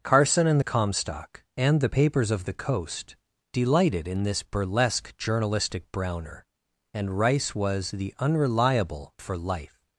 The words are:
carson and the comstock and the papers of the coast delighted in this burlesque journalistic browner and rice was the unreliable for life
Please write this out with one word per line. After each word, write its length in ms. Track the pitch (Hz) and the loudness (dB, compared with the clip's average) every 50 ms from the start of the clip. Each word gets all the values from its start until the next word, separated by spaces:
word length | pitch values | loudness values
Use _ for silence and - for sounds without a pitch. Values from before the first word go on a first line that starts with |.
| _ | _
carson 440 | - 135 135 147 - - 170 165 | 6 6 6 6 6 4 2 4
and 120 | 160 151 | 4 4
the 60 | 143 135 | 4 2
comstock 800 | - - 120 107 101 95 - - - 78 73 - _ - - _ _ _ | 2 2 0 2 2 -2 -4 -6 -6 -8 -10 -12 _ -20 -20 _ _ _
and 240 | - 127 143 156 156 | 0 2 2 4 2
the 80 | 135 | 2
papers 440 | 110 - 131 147 151 - 139 117 101 | 2 2 2 2 2 2 0 0 0
of 140 | 110 95 90 | 0 -2 -2
the 80 | 98 | -6
coast 640 | 98 - - - 131 101 82 - - - - - - _ _ _ _ _ _ _ - | -8 -6 -4 -2 -2 -2 -4 -6 -10 -12 -12 -16 -20 _ _ _ _ _ _ _ -2
delighted 520 | 123 123 123 143 170 190 165 98 85 78 | 0 2 2 4 4 4 2 0 -2 -4
in 180 | 87 92 98 101 | -2 -2 0 0
this 180 | 101 101 - | 0 -2 -4
burlesque 720 | - _ - 101 98 92 95 117 127 117 - - - - - | -6 _ -2 -2 -2 0 2 2 2 2 0 -4 -8 -10 -14
journalistic 760 | _ - 113 110 113 110 107 104 104 - - - 90 - _ | _ -2 -2 0 0 0 0 0 -2 -2 -4 -6 -8 -10 _
browner 540 | - 98 92 90 85 85 80 78 76 - _ _ _ _ _ _ _ _ _ _ | -6 -4 -4 -2 -4 -6 -8 -10 -14 -18 _ _ _ _ _ _ _ _ _ _
and 260 | - 107 101 98 95 95 | -6 -4 -4 -2 0 2
rice 360 | 110 120 139 143 - - - | 2 2 2 0 -2 -4 -4
was 380 | 107 101 98 98 98 95 - | -2 -2 0 0 -2 -4 -6
the 200 | - 98 98 95 - - | -6 -6 -6 -6 -4 -4
unreliable 960 | 135 143 160 156 147 127 113 113 120 131 135 117 95 85 82 - - - _ - | -2 0 2 2 2 2 2 2 2 4 4 2 0 0 -4 -10 -12 -14 _ -18
for 160 | - - 95 | -8 -6 -6
life 480 | 87 85 92 92 82 73 - _ _ _ _ _ | -4 -4 -4 -4 -4 -6 -14 _ _ _ _ _